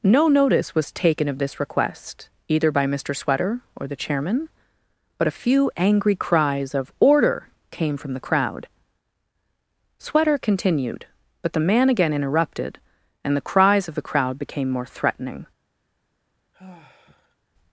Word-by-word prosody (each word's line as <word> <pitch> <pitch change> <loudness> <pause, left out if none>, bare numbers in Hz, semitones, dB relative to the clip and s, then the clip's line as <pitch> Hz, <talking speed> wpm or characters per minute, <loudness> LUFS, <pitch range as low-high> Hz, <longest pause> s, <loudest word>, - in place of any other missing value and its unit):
No 270 +11 +5
notice 280 -2 +3
was 155 -3 -1
taken 155 -3 +1
of 140 -2 -3
this 140 -1 -4
request - - -4 0.2
either 155 0 +2
by 140 -1 +1
Mister 140 0 -3
Sweater 175 - -1
or - - -8
the 145 - -7
chairman, 170 - -3 0.7
but - - +2
a - - -3
few 275 +2 +2
angry 205 +3 +3
cries 145 -6 0
of 135 -2 -3
'Order!' 295 - +4 0.2
came 150 -4 -3
from 140 -1 -8
the 130 - -9
crowd. - - -1 1.3
Sweater 305 -2 +2
continued, 185 - -1 0.4
but - - -3
the 160 -1 0
man 235 +8 +4
again 185 -12 +3
interrupted 145 +3 -2 0.4
and 145 0 0
the 140 - -6
cries 195 0 +5
of 165 - -9
the - - -4
crowd 130 -2 -1
became 140 -2 -4
more 125 -1 -4
threatening. - - -4
155 Hz, 140 wpm, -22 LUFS, 140-210 Hz, 1.3 s, No